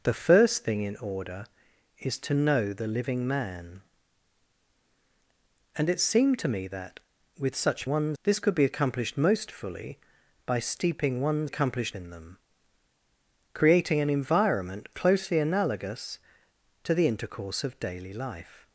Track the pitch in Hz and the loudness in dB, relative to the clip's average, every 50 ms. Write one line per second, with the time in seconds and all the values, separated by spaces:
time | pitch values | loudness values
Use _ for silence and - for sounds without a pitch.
0 | _ 135 113 - - - 170 202 233 226 - - - - 107 104 104 101 101 - | _ -2 -2 -2 6 8 8 8 8 6 2 -2 -2 -2 -2 -2 -4 -4 -6 -6
1 | 120 104 98 95 92 90 90 95 104 - _ _ _ _ _ _ _ _ _ _ | -6 -6 -6 -6 -6 -8 -10 -12 -12 -16 _ _ _ _ _ _ _ _ _ _
2 | - 131 - - - - 143 143 147 151 147 127 107 101 101 101 113 110 107 120 | -6 -6 -6 -6 -2 0 2 2 4 4 4 2 2 0 -4 -4 -4 -2 -2 -2
3 | - - 127 123 123 127 135 143 120 95 90 87 87 85 90 95 - _ _ _ | -2 -2 -2 -2 -2 -2 -2 -2 -2 -4 -8 -10 -12 -14 -16 -20 -20 _ _ _
4 | _ _ _ _ _ _ _ _ _ _ _ _ _ _ _ _ _ _ _ _ | _ _ _ _ _ _ _ _ _ _ _ _ _ _ _ _ _ _ _ _
5 | _ _ _ _ _ _ _ _ _ _ _ _ _ _ _ - 156 165 180 - | _ _ _ _ _ _ _ _ _ _ _ _ _ _ _ -2 0 0 2 0
6 | - - - 226 269 277 262 - - 147 110 95 92 92 95 95 92 92 _ - | 0 2 4 4 4 4 2 0 0 -2 -2 -2 -4 -6 -8 -10 -10 -12 _ -20
7 | _ _ _ _ _ _ _ - 139 131 - - - 147 127 - - 131 143 151 | _ _ _ _ _ _ _ -4 -4 -2 -2 0 0 0 0 0 -4 -2 0 0
8 | 151 151 151 - _ 202 202 - - 208 180 - 143 135 - - 147 127 - 123 | 0 -2 -2 -2 _ 0 0 2 0 0 4 4 2 2 2 0 -2 0 0 -2
9 | 117 - - 139 143 180 220 214 - - - - - 98 87 90 101 131 139 _ | -4 -4 0 2 2 2 2 2 -2 -10 -10 -10 -10 -8 -8 -8 -10 -12 -12 _
10 | _ _ _ _ _ _ _ _ _ - 123 120 - - - - - 175 151 - | _ _ _ _ _ _ _ _ _ -2 -2 0 0 -2 -2 0 0 -2 0 0
11 | - 139 127 123 135 151 151 151 156 139 - - 147 131 - 123 113 - - 98 | -2 -2 0 0 0 0 0 0 -2 -4 -2 0 0 0 0 -2 -4 -4 -6 -10
12 | 87 87 85 85 82 82 92 _ _ _ _ _ _ _ _ _ _ _ _ _ | -12 -12 -14 -14 -16 -16 -20 _ _ _ _ _ _ _ _ _ _ _ _ _
13 | _ _ _ _ _ _ _ _ _ _ _ - 156 156 170 180 170 - 160 151 | _ _ _ _ _ _ _ _ _ _ _ 4 6 6 6 6 4 2 0 0
14 | 147 147 143 143 135 - 160 185 214 202 135 101 90 90 95 104 - - _ - | 2 2 0 0 0 2 2 2 4 2 2 0 -2 -4 -8 -10 -10 -12 _ 0
15 | - 180 196 185 - - 175 160 147 151 175 202 196 139 107 98 104 95 113 - | 4 4 4 4 2 0 0 0 2 2 0 0 0 0 -2 -2 -4 -6 -6 -8
16 | - - - - _ _ _ _ _ _ _ _ _ _ _ _ _ - 165 170 | -10 -14 -14 -16 _ _ _ _ _ _ _ _ _ _ _ _ _ 0 2 4
17 | 170 135 110 107 - - - - 101 98 95 - - 131 - _ 123 95 90 90 | 4 2 2 0 -6 -8 -8 -8 -8 -6 -4 -4 -4 -4 -4 _ -6 -6 -4 -6
18 | 90 92 98 110 131 127 98 85 82 - - - - _ | -10 -10 -8 -8 -8 -8 -8 -10 -14 -16 -20 -20 -20 _